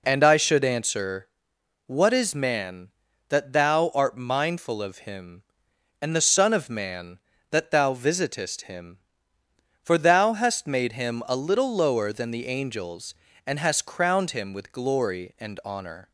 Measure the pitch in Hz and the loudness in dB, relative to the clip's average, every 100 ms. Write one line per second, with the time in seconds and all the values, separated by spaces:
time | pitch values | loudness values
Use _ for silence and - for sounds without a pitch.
0 | - 135 147 156 - 147 131 120 - 107 | 0 6 8 8 4 4 4 0 -2 -4
1 | 95 95 - _ _ _ _ _ - 135 | -4 -6 -10 _ _ _ _ _ -8 2
2 | 202 254 220 143 127 113 92 92 92 _ | 4 4 0 -2 -2 -2 -6 -12 -20 _
3 | _ _ _ 143 143 147 147 156 165 143 | _ _ _ -2 2 2 4 4 2 2
4 | 139 117 123 135 156 175 - 107 101 - | 0 -2 -4 -2 -2 -4 -6 -6 -6 -10
5 | - 98 90 87 _ _ _ _ _ _ | -14 -14 -14 -20 _ _ _ _ _ _
6 | 151 160 - - 202 220 139 113 95 90 | -2 2 2 4 4 2 -2 -8 -6 -8
7 | 87 90 _ _ _ 151 - 151 139 127 | -14 -20 _ _ _ -2 2 2 2 2
8 | 135 180 160 - 92 - - 90 87 90 | 0 0 -4 -4 -8 -10 -12 -14 -16 -20
9 | _ _ _ _ _ _ _ _ - 170 | _ _ _ _ _ _ _ _ 0 4
10 | 160 180 214 214 240 - - 135 123 113 | 6 6 4 2 -2 -2 -2 -2 -2 -4
11 | 120 117 117 127 151 214 262 214 156 120 | -6 -6 -4 -4 0 0 0 2 2 2
12 | 104 107 117 117 123 127 135 110 87 87 | -2 -4 -6 -6 -6 -6 -6 -6 -8 -10
13 | - - _ _ - 143 160 - - - | -14 -18 _ _ -8 -2 0 0 -4 0
14 | 175 190 185 123 98 98 - - 127 135 | 2 2 0 -6 -8 -10 -10 -6 -2 0
15 | 113 90 90 _ 107 101 - 98 92 82 | 0 -4 -10 _ -12 -10 -8 -8 -8 -14
16 | 92 | -18